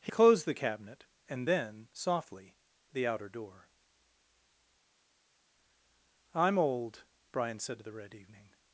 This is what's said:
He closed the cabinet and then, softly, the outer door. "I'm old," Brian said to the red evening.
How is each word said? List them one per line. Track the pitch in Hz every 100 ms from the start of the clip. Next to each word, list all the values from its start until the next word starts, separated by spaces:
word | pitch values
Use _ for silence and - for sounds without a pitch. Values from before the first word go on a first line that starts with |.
He | -
closed | - 226 214
the | 165
cabinet | 135 123 107 104 123 - _ -
and | 127
then, | 127 175 110 110 113
softly, | - - 175 - 95 95 _ _ _ _
the | 135 123
outer | 110 101
door. | 113 104 95 - _ _ _ _ _ _ _ _ _ _ _ _ _ _ _ _ _ _ _ _ _ _ _ _ _ _
"I'm | 165 180 202
old," | 151 123 117 - - _ _
Brian | 131 117 110
said | - 113
to |
the | 110
red | 110 101
evening. | 107 95 104 101 _ _